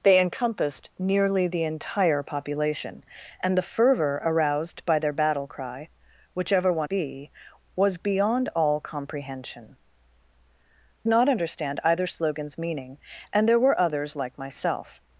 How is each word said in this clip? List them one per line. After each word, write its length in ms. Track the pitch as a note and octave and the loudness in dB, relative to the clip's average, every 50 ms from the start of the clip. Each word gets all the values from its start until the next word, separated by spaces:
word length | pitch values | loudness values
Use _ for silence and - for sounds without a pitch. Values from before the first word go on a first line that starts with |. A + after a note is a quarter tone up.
| - | 6
They 160 | G3+ F#3 F#3 | 6 6 6
encompassed 680 | F#3 F3+ - - B3 A#3 G#3+ - D#3 D3 - - - - _ | 4 2 0 -2 -2 -2 0 0 -2 -2 -2 -4 -8 -10 _
nearly 500 | - F#3 F#3+ G3 G3+ G3 G3 G3 F#3+ F3+ | -4 -2 0 2 2 2 2 2 2 0
the 160 | F3 E3 E3+ E3 | 0 0 -2 -2
entire 600 | D#3 D#3 D3+ - - - G#3 F#3+ E3+ D3 C#3+ C#3+ | -2 -2 -6 -8 -6 0 2 2 4 2 2 -2
population 800 | - D3+ C#3+ - C#3+ C#3+ D3 D3+ D3+ D3+ - - G#2+ - - - _ - - - - - _ | -4 -6 -6 -4 -4 -2 0 0 -2 -2 -4 -8 -10 -12 -14 -20 _ -20 -20 -20 -20 -10 _
and 140 | - F#3 F#3+ | -2 2 2
the 60 | F#3 | 0
fervor 580 | F3+ - - - A#3 C4 C4 G3 D#3 C#3+ C#3+ C#3+ - | 0 0 0 2 4 4 4 4 2 0 0 -2 -2
aroused 600 | E3 D#3+ D#3+ D#3 D3 D3 D3 E3 E3+ - - - | 0 2 2 2 2 0 0 -2 -4 -8 -6 -2
by 140 | - D#3+ | 0 0
their 160 | D#3 D3+ D3 C#3+ | 2 0 0 0
battle 320 | D3 D3+ D#3 D3+ C#3+ C#3 | 0 0 0 0 -2 -4
cry, 440 | C3+ - - C3+ B2 B2 C3+ D#3 - _ _ _ - _ - _ _ _ | -8 -8 -10 -8 -8 -8 -10 -14 -16 _ _ _ -20 _ -20 _ _ _
whichever 400 | F3+ F3+ - G3+ F#3 F3+ F#3 F3 | -4 0 2 2 2 2 2 0
one 160 | D#3+ D3+ | 0 -2
be, 420 | - G3 G3 D#3+ C3+ C3+ C3+ C#3+ - _ - - - - _ _ _ _ | -2 -2 -2 -2 -4 -6 -12 -14 -16 _ -20 -20 -20 -20 _ _ _ _
was 220 | - G3 G3+ F3+ | 2 2 2 2
beyond 500 | E3+ - G3+ G3 F#3+ G3 G#3+ A#3 B3+ B3+ - - | 0 -2 0 0 2 2 2 0 0 -2 -2 0
all 240 | E3 D#3+ D3+ D3+ D3+ | 2 2 2 2 0
comprehension. 960 | - - - D3 C#3+ C#3 - D3 C#3 C3 C3+ C3 B2+ - - B2+ A2 G#2 B2 _ _ _ _ _ _ _ _ _ _ _ _ _ _ _ _ _ _ _ _ _ _ _ _ _ _ A3+ | -4 -6 -8 -8 -8 -6 -8 -8 -8 -8 -10 -10 -10 -12 -12 -14 -16 -18 -20 _ _ _ _ _ _ _ _ _ _ _ _ _ _ _ _ _ _ _ _ _ _ _ _ _ _ 2
not 200 | A3+ A#3 B3 C#4 | 4 4 4 4
understand 520 | B3+ G3 E3+ D#3+ - - D#3 C#3 C#3+ - - | 2 2 0 -2 -2 -4 -4 -4 -4 0 2
either 220 | D#3+ E3+ E3+ F#3 | 2 2 2 0
slogan's 520 | F3+ - - E3 D#3 D3 D3+ D3 D3 - - | -4 -2 -2 -2 -2 -2 -2 -6 -6 -6 -6
meaning 400 | E3 E3+ E3 C#3+ C3 B2+ C3+ - - - - - - _ - | -4 -4 -4 -6 -8 -10 -16 -18 -18 -20 -20 -20 -18 _ 0
and 140 | G#3 G#3+ A3 | 2 4 4
there 100 | A#3 A#3 | 4 4
were 220 | B3 C4+ - - | 4 4 4 4
others 340 | F3+ E3 D3+ C#3+ D3 D3 - | 2 2 0 -2 -4 -4 -4
like 240 | D3 C3+ B2 _ - | -4 -6 -6 _ -10
myself. 640 | C3+ C3+ - - - F3 C#3+ A2 F#2+ - - - _ _ _ | -8 -6 -4 -2 0 -2 -2 -2 -6 -14 -20 -20 _ _ _